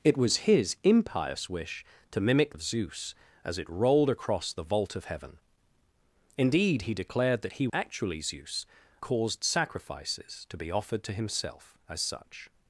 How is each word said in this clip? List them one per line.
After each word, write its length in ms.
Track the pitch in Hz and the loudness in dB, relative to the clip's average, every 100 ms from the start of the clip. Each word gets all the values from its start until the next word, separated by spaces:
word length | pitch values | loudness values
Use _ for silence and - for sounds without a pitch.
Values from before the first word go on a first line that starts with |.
It 140 | 156 139 | 4 4
was 200 | 120 - | 2 2
his 400 | - 196 95 - | 6 4 4 2
impious 640 | 185 233 - 90 71 69 - | 6 6 4 -4 -4 -6 -6
wish 360 | 87 80 - - - _ | -6 -8 -12 -16 -20 _
to 80 | - | 0
mimic 360 | 101 139 147 | 4 4 2
of 120 | 78 | -2
Zeus 520 | - 117 87 - - - - _ | -4 -2 -4 -8 -12 -14 -20 _
as 140 | - 92 | -6 -6
it 100 | 82 | -6
rolled 400 | 85 123 147 139 | 0 4 6 4
across 440 | 117 - 95 - | 0 0 -2 -2
the 100 | - | -8
vault 320 | 78 104 98 | -2 0 0
of 100 | 95 | -6
heaven. 340 | - 80 69 - _ _ _ _ _ _ _ _ _ - | -8 -10 -10 -18 _ _ _ _ _ _ _ _ _ 2
Indeed 460 | 131 156 202 131 | 4 6 4 2
he 100 | 107 | 0
declared 480 | 98 90 120 127 123 | -4 -2 0 2 2
that 100 | - | -2
he 140 | - 131 | -2 -2
actually 480 | 147 - - 104 78 | 0 -4 -4 -4 -2
Zeus, 440 | 76 69 71 - - - _ _ | -6 -8 -10 -10 -10 -20 _ _
caused 440 | - 120 110 - | -2 0 0 -2
sacrifices 1000 | - 175 156 - - 71 76 - - - - | 0 0 0 -4 -10 -10 -8 -10 -10 -16 -14
to 80 | 82 | -10
be 120 | 82 | -2
offered 340 | 98 - 110 | -2 -2 -6
to 80 | - | -4
himself 640 | 101 107 - - - - _ - | -4 -4 -4 -6 -10 -20 _ -12
as 120 | 76 | -6
such. 480 | - - - - - _ | -6 -6 -14 -18 -18 _